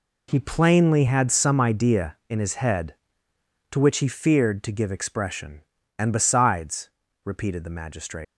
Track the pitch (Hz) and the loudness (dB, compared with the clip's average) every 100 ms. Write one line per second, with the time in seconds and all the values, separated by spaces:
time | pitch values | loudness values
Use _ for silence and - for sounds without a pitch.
0 | _ _ - 143 - - 165 175 170 151 | _ _ -2 -2 -2 2 4 6 6 4
1 | 131 135 127 - 147 139 120 104 120 110 | 4 2 0 0 2 2 2 2 2 2
2 | 80 - _ 110 101 - 127 92 82 _ | -2 -10 _ -4 -4 -2 -2 -2 -4 _
3 | _ _ _ _ _ _ _ 139 143 - | _ _ _ _ _ _ _ 2 2 2
4 | 135 - 160 151 113 101 - 104 104 95 | -4 -2 2 4 2 0 -6 -4 -4 -4
5 | - 110 95 - 73 76 _ _ _ - | -6 -6 -6 -8 -14 -18 _ _ _ -4
6 | 113 110 - 123 123 90 80 - - _ | -2 0 0 2 2 0 -6 -12 -14 _
7 | _ _ 98 95 107 87 82 85 80 80 | _ _ -10 -6 -6 -6 -8 -10 -12 -12
8 | - 82 76 | -12 -12 -14